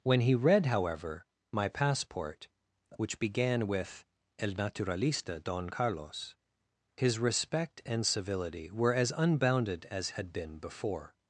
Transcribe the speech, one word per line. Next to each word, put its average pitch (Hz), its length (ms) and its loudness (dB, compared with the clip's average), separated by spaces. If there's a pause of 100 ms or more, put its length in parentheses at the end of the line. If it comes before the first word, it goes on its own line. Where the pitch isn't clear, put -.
When 127 180 4
he 123 120 6
read, 156 320 6
however, 85 600 -2 (260)
my 101 160 0
passport, 95 800 -2 (500)
which 107 220 -4
began 120 480 0
with 95 360 -4 (360)
"El 104 140 -2
Naturalista 95 880 -2
Don 90 260 -4
Carlos," 87 680 -4 (600)
his 120 240 2
respect 123 640 -2
and 113 220 -2
civility 90 640 -4
were 117 240 2
as 123 240 2
unbounded 127 720 2
as 95 220 -4
had 90 200 -8
been 80 260 -6
before. 82 580 -6 (140)